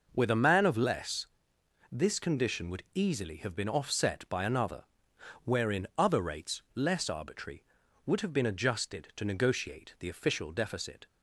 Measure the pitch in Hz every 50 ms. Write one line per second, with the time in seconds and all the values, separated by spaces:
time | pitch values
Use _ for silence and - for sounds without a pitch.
0 | _ _ - 131 123 104 113 113 123 147 170 190 202 185 120 110 123 120 101 -
1 | - - - - - _ _ _ _ _ _ _ _ _ _ _ _ _ - 120
2 | 170 208 - - - 175 156 127 127 107 - - - 85 90 90 - _ _ 190
3 | 202 196 156 101 95 80 78 - - 101 85 - 98 107 117 147 135 - - -
4 | - 113 82 - - _ 92 90 95 107 127 131 113 87 - - - _ _ _
5 | _ _ _ _ - - - - _ 117 127 120 117 107 101 95 92 - _ -
6 | 180 208 165 117 87 82 73 78 - - - - _ _ _ 113 135 165 185 175
7 | - - 85 78 76 - - - - - 69 - _ _ _ _ _ _ _ _
8 | _ - 180 208 - 180 143 135 123 113 98 92 113 131 117 104 - _ - 87
9 | - - _ - 107 104 98 95 123 127 127 - - - - - - - - _
10 | - 87 - - - 151 - - 92 76 82 113 110 - - - - - 62 -
11 | - _ _ _